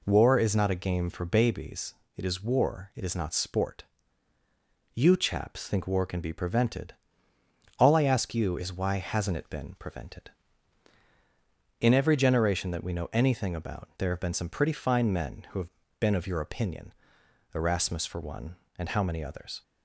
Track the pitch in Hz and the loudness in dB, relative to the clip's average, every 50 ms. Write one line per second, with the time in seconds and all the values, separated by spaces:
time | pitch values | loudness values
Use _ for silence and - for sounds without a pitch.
0 | _ 104 101 104 113 123 131 117 113 107 101 110 104 101 95 87 - 95 92 90 | _ 4 6 6 8 6 6 4 2 2 2 2 2 2 0 0 0 -2 0 0
1 | 87 87 - - 92 87 - 107 120 120 92 - 73 - - - - - - _ | 0 -2 -4 -6 -4 2 2 4 4 4 0 -2 -10 -10 -10 -10 -10 -12 -14 _
2 | _ _ _ - 92 92 90 92 95 113 127 131 104 69 55 - 95 - _ - | _ _ _ -6 -4 -4 -4 -4 -4 -2 0 0 0 0 -2 -8 -14 -14 _ -8
3 | 101 90 - 90 80 82 - - - - - 113 95 - - - - _ _ _ | -6 -4 -4 -4 -4 -4 -4 -6 -6 -2 0 -2 -2 -2 -4 -18 -20 _ _ _
4 | _ _ _ _ _ _ _ _ _ _ _ _ _ _ _ _ _ _ _ 120 | _ _ _ _ _ _ _ _ _ _ _ _ _ _ _ _ _ _ _ 4
5 | 127 175 185 180 - - 110 73 - - _ - - - - 95 87 92 95 92 | 6 6 6 6 2 -2 -2 -4 -6 -8 _ -14 -6 -2 -2 -2 0 0 0 0
6 | 92 - - 87 85 82 82 - 92 87 101 117 123 117 - 78 78 85 - _ | 0 0 -4 -4 -4 -6 -4 -4 -4 -2 0 0 0 0 -2 -8 -10 -10 -16 _
7 | _ _ _ _ _ _ _ _ _ _ _ _ _ _ _ - 120 143 156 160 | _ _ _ _ _ _ _ _ _ _ _ _ _ _ _ 6 6 6 6 6
8 | 147 135 135 120 - - - 117 110 95 90 71 87 90 90 87 95 98 98 98 | 4 4 2 2 0 -2 0 0 0 0 0 -2 -4 -6 -6 -2 -2 0 0 -2
9 | 85 - - 107 98 101 87 76 - - - 73 67 65 - _ - - - 62 | -2 -2 -2 0 0 0 -2 -4 -4 -6 -8 -8 -8 -10 -12 _ -12 -12 -10 -10
10 | 58 - - - _ - _ _ _ _ _ _ _ _ _ _ _ - _ _ | -12 -12 -14 -16 _ -20 _ _ _ _ _ _ _ _ _ _ _ -20 _ _
11 | _ _ _ _ _ _ _ _ _ _ _ _ _ _ _ _ 117 117 123 135 | _ _ _ _ _ _ _ _ _ _ _ _ _ _ _ _ 4 6 6 6
12 | 135 160 156 135 131 127 127 123 113 104 95 - - 92 87 82 92 92 90 85 | 6 4 4 4 4 4 6 4 4 4 2 0 -2 -4 -4 -4 -4 -4 -4 -4
13 | 85 - - 113 127 135 120 - 107 95 85 82 - - 69 - - _ _ - | -4 0 2 2 4 4 2 0 -2 -2 -2 -4 -6 -8 -10 -10 -14 _ _ -2
14 | 101 90 90 90 - 87 87 - 87 85 - - 143 156 151 - - 131 123 123 | 0 0 0 0 -2 -4 -2 -2 -6 -6 -2 0 0 0 0 -2 0 0 2 2
15 | 120 110 95 87 78 65 - - - - - 98 87 - _ _ _ _ _ _ | 2 2 2 0 -2 -4 -8 -12 -16 -8 -6 -6 -6 -6 _ _ _ _ _ _
16 | 110 107 104 92 85 95 90 80 76 - - - 120 92 80 - - - - _ | 0 2 2 0 0 -2 -4 -4 -4 -6 -4 -4 -4 -4 -4 -8 -14 -16 -20 _
17 | _ _ _ _ _ _ _ _ _ _ - 78 80 85 87 85 - - 85 80 | _ _ _ _ _ _ _ _ _ _ -4 -2 0 0 0 0 -2 -4 -4 -6
18 | - - - 85 80 78 73 - 60 80 87 _ _ _ _ - 90 87 - 107 | -6 -6 -8 -8 -8 -8 -10 -10 -10 -12 -12 _ _ _ _ -8 -6 -2 0 0
19 | 98 90 82 80 76 67 - - - - - - _ _ _ _ | 0 0 -2 -4 -6 -8 -10 -12 -14 -14 -16 -16 _ _ _ _